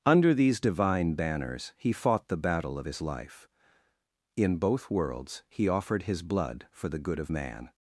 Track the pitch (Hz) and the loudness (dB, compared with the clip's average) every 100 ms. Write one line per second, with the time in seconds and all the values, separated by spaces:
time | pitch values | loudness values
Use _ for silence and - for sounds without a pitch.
0 | - 170 170 139 131 120 117 87 98 92 | 6 6 6 6 4 4 0 2 2 4
1 | 85 78 80 78 64 64 - _ 120 117 | 2 0 -2 -2 -4 -8 -12 _ -4 0
2 | 131 110 - 87 87 85 69 69 69 - | 2 0 -2 -2 0 0 -2 -6 -8 -6
3 | 80 65 60 - - _ _ _ _ _ | -6 -6 -12 -18 -20 _ _ _ _ _
4 | _ _ _ - 98 87 95 131 - 98 | _ _ _ 0 2 2 0 0 -2 -2
5 | 76 62 65 - _ - 98 95 - 107 | -2 -6 -12 -16 _ -2 0 0 -2 -4
6 | 90 87 85 98 71 62 - - 87 76 | -2 -6 -2 -2 -2 -8 -16 -10 -8 -6
7 | 76 80 76 78 67 57 60 _ _ | -4 -6 -4 -4 -4 -10 -16 _ _